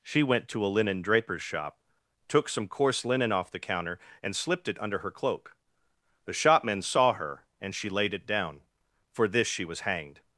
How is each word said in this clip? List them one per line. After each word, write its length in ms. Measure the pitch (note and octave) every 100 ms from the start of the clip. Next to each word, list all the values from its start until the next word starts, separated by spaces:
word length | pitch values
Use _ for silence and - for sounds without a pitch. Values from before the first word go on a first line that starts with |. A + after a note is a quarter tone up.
She 200 | - D#3
went 240 | C#3 A#2+ -
to 160 | A2+
a 80 | G2+
linen 280 | G2+ G#2+ F#2+
draper's 420 | F2 A2+ - F2
shop, 340 | - E2 D2+ _ _ _ _ _ -
took 220 | D3 -
some 180 | - G2+
coarse 380 | - C#3 B2
linen 260 | A#2 C3 A#2
off 200 | G2 F2
the 80 | F#2
counter, 400 | - F2+ E2+ F2 - -
and 120 | G2
slipped 320 | F#2+ - F3+ -
it 140 | F#2+
under 180 | G#2 G2
her 120 | G2
cloak; 440 | - C3+ E2+ - _ _ _ _ _ _ _
the 80 | -
shopman 500 | F2+ D3+ D#3+ A#2 G2+
saw 300 | - - B2+
her, 320 | G#2 D2+ C#2 _ _
and 160 | G2
she 140 | - G#2+
laid 240 | F#2+ G#2
it 120 | F#2
down: 360 | - G#2 F2 C#2+ _ _ _ _ _
for 160 | - A2
this 220 | A2+ A2
she 160 | -
was 160 | E2+ E2
hanged. 400 | G#2 F2+ D2 C#2 _